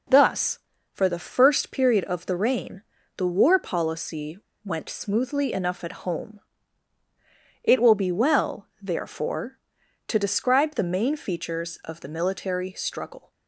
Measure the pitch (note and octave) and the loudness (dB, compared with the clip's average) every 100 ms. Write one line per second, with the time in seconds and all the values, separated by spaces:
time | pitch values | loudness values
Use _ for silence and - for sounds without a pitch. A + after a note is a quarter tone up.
0 | _ C4+ A3 - - - _ _ _ - | _ 6 6 2 -6 -8 _ _ _ 0
1 | F#3+ E3+ - - C4 C#4+ - - C4 A3 | 0 0 -4 4 6 4 -4 0 4 4
2 | - F3+ - F3 A3 B3 - F#3+ _ _ | 0 -6 -2 0 0 -2 -6 -12 _ _
3 | _ - F3+ F3+ C4+ F4+ - F3 D#3+ D#3+ | _ -4 -2 4 4 4 2 -2 -2 -4
4 | - D#3 D3+ F#3 _ _ G3+ D#3+ - - | -6 -8 -8 -10 _ _ -6 -6 -6 -10
5 | - G#3 B3+ C#4+ C#4 - F3+ F3+ E3 - | -2 -2 0 -2 -2 -2 -2 -4 -10 -8
6 | - E3 - - _ _ _ _ _ _ | -6 -6 -6 -16 _ _ _ _ _ _
7 | _ _ _ _ _ _ - C4 A#3 G3+ | _ _ _ _ _ _ 2 6 6 4
8 | F#3 F3 C#4+ C4 E3 - - _ G3 E3+ | 2 2 2 2 0 -6 -14 _ -6 -4
9 | - - D#3 D#3 A3+ _ _ _ _ _ | -6 -6 -4 -4 -6 _ _ _ _ _
10 | - G#3+ G3 - - B3+ D4+ - F3 F#3 | -4 -2 0 -2 2 2 2 -2 -2 0
11 | A#3+ D4+ - E3+ - E3 E3+ - - E3 | -2 -2 -4 -4 -4 -6 -8 -10 -12 -10
12 | D3 D#3+ F3+ F#3+ F#3+ F3+ F#3 - - - | -10 -2 -2 -2 -4 -4 -4 -6 -8 -8
13 | D#3+ - _ _ | -10 -12 _ _